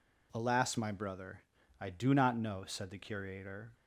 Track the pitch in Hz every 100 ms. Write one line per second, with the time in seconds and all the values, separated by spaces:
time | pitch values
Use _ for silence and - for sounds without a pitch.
0 | _ _ _ 113 120 123 127 - 107 95
1 | 101 92 92 98 _ _ _ _ 98 90
2 | 127 139 127 117 110 95 95 - 95 98
3 | - 104 98 95 95 98 117 -